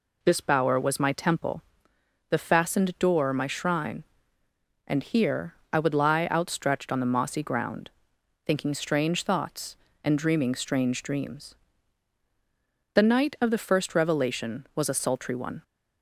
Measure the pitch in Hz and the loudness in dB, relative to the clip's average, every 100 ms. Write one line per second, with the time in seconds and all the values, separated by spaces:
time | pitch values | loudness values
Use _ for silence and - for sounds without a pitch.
0 | _ _ - 170 - 139 131 131 139 - | _ _ 2 2 2 2 4 2 0 0
1 | 139 139 180 165 - 165 _ _ _ _ | 0 2 0 0 -2 -8 _ _ _ _
2 | _ _ _ 160 - 170 165 208 190 - | _ _ _ -4 4 4 4 0 -2 0
3 | 180 170 135 135 135 - 180 170 113 113 | 2 2 2 -2 -4 -4 -2 -2 -4 -10
4 | - _ _ _ _ _ _ _ - 143 | -14 _ _ _ _ _ _ _ -4 -4
5 | - 233 180 135 170 _ _ 156 160 147 | 0 0 0 -2 -6 _ _ 0 2 2
6 | 147 156 170 165 175 - 139 - - 131 | 2 2 2 0 -2 -2 -2 -2 -2 -2
7 | 123 123 131 156 151 127 104 - - _ | 0 0 0 -4 -4 -4 -4 -8 -14 _
8 | _ _ _ _ - 147 147 143 - 147 | _ _ _ _ -2 -2 -2 -4 -2 0
9 | 156 170 - 175 - - - - _ _ | 0 -2 -2 -2 -2 -10 -14 -16 _ _
10 | 151 147 160 160 123 127 - 135 127 123 | 0 2 2 2 0 -2 -2 0 0 -2
11 | - 143 135 143 - - _ _ _ _ | -4 -6 -6 -12 -18 -20 _ _ _ _
12 | _ _ _ _ _ _ _ _ _ - | _ _ _ _ _ _ _ _ _ 4
13 | 214 247 294 - 233 220 - 190 - 170 | 6 4 0 0 -2 -2 2 0 2 0
14 | 160 156 127 - 117 110 - - 147 135 | 2 2 0 -2 -8 -8 -8 -4 -2 -2
15 | - 127 - 123 - 160 _ _ _ _ | -2 -2 -4 -6 -6 -10 _ _ _ _